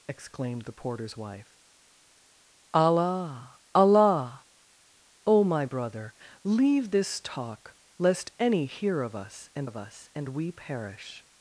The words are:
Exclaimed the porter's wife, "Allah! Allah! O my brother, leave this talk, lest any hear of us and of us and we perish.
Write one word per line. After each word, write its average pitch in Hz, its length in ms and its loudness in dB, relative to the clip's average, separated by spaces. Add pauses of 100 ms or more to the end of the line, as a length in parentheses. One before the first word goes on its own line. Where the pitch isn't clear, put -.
Exclaimed 123 560 -8
the 117 100 -12
porter's 113 420 -8
wife, 104 400 -14 (1160)
"Allah! 165 840 0 (160)
Allah! 190 720 6 (800)
O 214 160 6
my 160 220 2
brother, 117 520 -6 (300)
leave 247 460 2
this 196 300 0
talk, - 540 -10 (240)
lest 180 400 0
any 214 280 2
hear 180 360 -2
of 113 120 -6
us 104 400 -14
and 139 160 -8
of 117 120 -12
us 101 380 -14
and 143 160 -8
we 156 220 -6
perish. - 760 -12 (140)